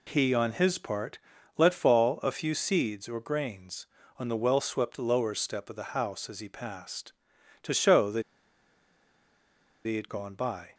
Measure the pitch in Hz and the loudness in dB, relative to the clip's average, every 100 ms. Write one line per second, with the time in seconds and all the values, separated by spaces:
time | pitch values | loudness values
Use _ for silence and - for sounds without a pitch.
0 | - 151 131 123 117 113 185 175 - 104 | 0 2 4 2 0 2 0 0 -6 -6
1 | 107 - _ - _ - 170 - 139 117 | -6 -12 _ -20 _ 4 4 6 6 6
2 | 117 147 - - 156 151 - 190 117 104 | 6 2 -4 -2 -4 -4 0 0 0 -4
3 | 110 117 - 147 135 98 92 - - _ | -8 -10 -4 -4 -4 -10 -14 -16 -16 _
4 | - - 123 113 120 135 - - 120 - | -20 -8 -4 2 4 2 0 -2 -2 -2
5 | 117 123 113 104 - 104 - 107 98 135 | 0 2 2 -4 -6 -6 -8 -12 -8 -4
6 | 110 98 - 101 104 - 113 95 90 - | -4 -6 -12 -12 -14 -10 -10 -12 -12 -14
7 | - _ _ _ _ _ - 139 - 165 | -14 _ _ _ _ _ -6 0 6 6
8 | 104 110 - _ _ _ _ _ _ _ | 4 -2 -6 _ _ _ _ _ _ _
9 | _ _ _ _ _ _ _ _ 113 110 | _ _ _ _ _ _ _ _ -4 -4
10 | 104 107 101 98 123 92 90 | -4 -8 -8 -4 -4 -4 -12